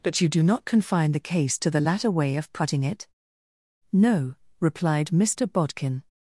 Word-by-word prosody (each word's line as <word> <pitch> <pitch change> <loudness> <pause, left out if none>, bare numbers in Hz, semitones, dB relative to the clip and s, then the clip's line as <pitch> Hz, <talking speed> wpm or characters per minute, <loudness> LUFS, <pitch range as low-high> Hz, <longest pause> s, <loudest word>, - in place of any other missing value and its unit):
"But 180 -2 0
you 175 -3 +3
do 160 +2 +2
not 200 +10 +2
confine 190 -8 +2
the 150 - -1
case 150 -5 -1
to - - 0
the 150 -2 +1
latter 195 +10 +1
way 145 -6 0
of 155 +2 -6
putting 150 -4 -2
it?" 140 - -6 0.8
"No," 190 - +3 0.3
replied 155 -2 0
Mister 215 +9 +2
Bodkin. 140 - -3
165 Hz, 175 wpm, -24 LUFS, 150-190 Hz, 0.8 s, you